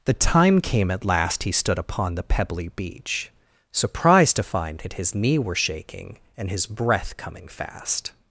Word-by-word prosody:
The 130 - +3
time 185 +6 +5
came 105 - 0
at 95 +3 -4
last 90 -2 +1
he - - -3
stood - - +1
upon 90 -2 -4
the 90 - -6
pebbly 85 0 -4
beach, 90 -2 -6 0.4
surprised 170 -3 +5
to 110 - 0
find 80 -5 -6
that 95 +3 -11
his 90 -2 -2
knee 120 +9 +1
were 110 -12 -3
shaking 80 -3 -4 0.2
and 95 - -7
his 95 -1 -1
breath 110 -3 -2
coming - - -13
fast. - - -5
95 Hz, 175 wpm, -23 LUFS, 90-120 Hz, 0.4 s, time